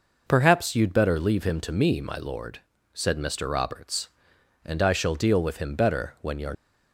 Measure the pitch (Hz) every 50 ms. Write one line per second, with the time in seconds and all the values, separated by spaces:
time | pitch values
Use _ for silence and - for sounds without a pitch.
0 | _ _ _ _ _ _ 143 131 131 165 175 - - - - 117 110 95 90 110
1 | 110 95 85 78 80 104 110 98 - 95 82 78 - - 80 95 143 175 92 71
2 | 71 - - - - 71 65 55 58 57 - - _ _ _ _ _ _ _ -
3 | - 90 80 76 73 73 - - - 67 73 67 64 - - - - - - -
4 | - - _ _ _ _ _ _ _ _ _ _ _ - 80 80 98 95 90 -
5 | - 85 80 78 110 113 107 92 82 78 73 - 76 71 73 73 113 110 82 65
6 | - - - _ - 78 73 73 73 71 73 _ _ _ _ _ _ _